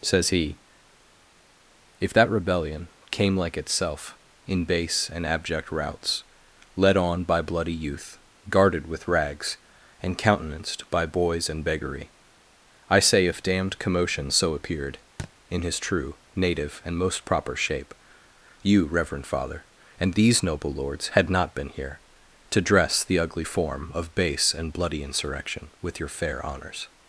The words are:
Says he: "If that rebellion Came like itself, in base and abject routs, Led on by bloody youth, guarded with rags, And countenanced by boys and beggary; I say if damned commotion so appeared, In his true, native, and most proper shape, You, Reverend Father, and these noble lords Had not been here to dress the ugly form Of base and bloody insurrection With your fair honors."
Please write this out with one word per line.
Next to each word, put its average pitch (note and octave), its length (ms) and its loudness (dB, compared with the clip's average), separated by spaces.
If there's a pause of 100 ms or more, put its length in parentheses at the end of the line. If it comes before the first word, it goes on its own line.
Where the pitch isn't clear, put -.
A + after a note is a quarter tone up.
Says F2+ 260 2
he: D#2+ 280 0 (1400)
"If F#2+ 140 0
that A2+ 160 6
rebellion E2+ 580 0 (240)
Came G2 240 2
like F2 220 -2
itself, - 600 -4 (280)
in F2 220 -2
base E2+ 440 0
and E2+ 140 -6
abject D#2+ 480 -2
routs, - 500 -4 (540)
Led F#2+ 200 6
on F2 280 2
by E2 160 2
bloody E2 320 -2
youth, D2+ 480 -8 (280)
guarded F2 380 4
with D#2+ 220 -8
rags, D2+ 480 -2 (440)
And F2+ 160 -4
countenanced D#2+ 720 -2
by E2+ 160 0
boys E2+ 440 0
and D#2 160 -6
beggary; D2 480 -4 (760)
I F#2+ 120 8
say F#2+ 260 6
if - 160 -2
damned F#2 360 0
commotion F2 520 0
so D#2+ 240 2
appeared, C#2+ 440 -6 (520)
In F2 100 -2
his E2+ 180 -4
true, C#2+ 380 -4 (180)
native, E2+ 520 0
and F2 100 -4
most F2+ 300 -2
proper D#2 280 -2
shape, - 380 -4 (680)
You, G2 240 6
Reverend D#2 400 -2
Father, C2+ 400 -6 (340)
and F2+ 140 2
these A2+ 280 6
noble D#2 300 -2
lords C#2 360 -6
Had F2+ 200 4
not F2+ 260 0
been C#2 140 -6
here C2+ 320 -10 (480)
to G2 140 2
dress F2 420 4
the F#2 140 2
ugly E2+ 260 -2
form D#2 480 -4
Of D#2+ 220 -6
base D#2+ 400 2
and D#2+ 180 -4
bloody E2 300 -2
insurrection - 680 -8 (140)
With F2 180 -6
your D2 80 -4
fair C2+ 380 -4
honors." C#2 420 -12 (200)